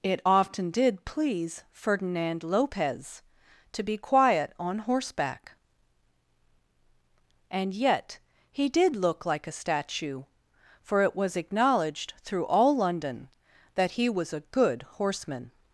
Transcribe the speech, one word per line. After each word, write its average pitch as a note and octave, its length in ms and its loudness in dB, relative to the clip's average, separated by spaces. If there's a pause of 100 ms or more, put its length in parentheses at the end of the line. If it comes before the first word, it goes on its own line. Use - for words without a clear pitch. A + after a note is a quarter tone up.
It F#3+ 200 -2
often F#3+ 480 2
did A#3 340 0
please G3 680 -4
Ferdinand F3 720 -2
Lopez F#3 800 -2 (500)
to G#3+ 100 -6
be G#3+ 140 -2
quiet B3 640 4
on F3+ 200 -4
horseback; G#3+ 760 -4 (2000)
and F#3+ 240 -4
yet A3 440 0 (320)
he C#4+ 180 -2
did E4 280 2
look F3+ 300 0
like D#3 220 -2
a D#3+ 40 -8
statue, D3 720 -4 (600)
for G3+ 200 2
it F#3+ 120 2
was F#3+ 200 -2
acknowledged F#3 840 0
through F3+ 240 -4
all B3+ 300 4
London D#3+ 540 -2 (460)
that F#3 180 2
he A#3+ 180 0
was F3+ 240 -2
a D3+ 80 -6 (100)
good D#3 320 2
horseman. D3 680 -6 (220)